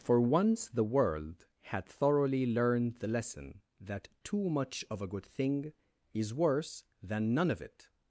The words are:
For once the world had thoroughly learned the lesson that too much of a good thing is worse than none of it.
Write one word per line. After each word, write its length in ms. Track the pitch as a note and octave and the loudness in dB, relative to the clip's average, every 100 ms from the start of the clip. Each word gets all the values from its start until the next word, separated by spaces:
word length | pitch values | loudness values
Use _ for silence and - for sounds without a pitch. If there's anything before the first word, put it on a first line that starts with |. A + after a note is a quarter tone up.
For 180 | - A#2+ | 4 4
once 480 | A#2+ D#3 G#3+ A3+ - | 6 4 4 0 -2
the 160 | A#2 | -2
world 600 | G#2+ C3+ G#2+ D#2 D#2 E2+ - _ | 2 2 2 0 -6 -12 -20 _
had 260 | - G2 | -8 -8
thoroughly 640 | - - C#3+ D3 C#3 C3+ B2 | -8 0 2 4 2 2 0
learned 480 | A2+ A#2+ A#2+ A#2+ | 2 2 2 0
the 120 | A#2 G#2+ | -2 -2
lesson 540 | A#2 - - C#2 G2+ _ _ | -2 -4 -12 -14 -16 _ _
that 300 | G2 G2+ - _ | -8 -8 -10 _
too 260 | - G#3 F#3+ | -6 -4 -2
much 340 | D3 C3 - - | -2 -4 -8 -10
of 100 | G#2 | -8
a 80 | G2 | -6
good 200 | G2 - | -6 -8
thing 460 | - C3+ C#3+ D3 - _ _ _ | -2 0 0 -4 -14 _ _ _
is 220 | A2 G#2+ | -4 -4
worse 500 | B2 E3 C#3 E3 - _ _ | 0 0 0 -4 -14 _ _
than 320 | F#2 G#2+ A2 | -6 -2 0
none 160 | B2+ F3 | 2 2
of 100 | G#2+ | -2
it. 300 | - _ - _ _ | -6 _ -20 _ _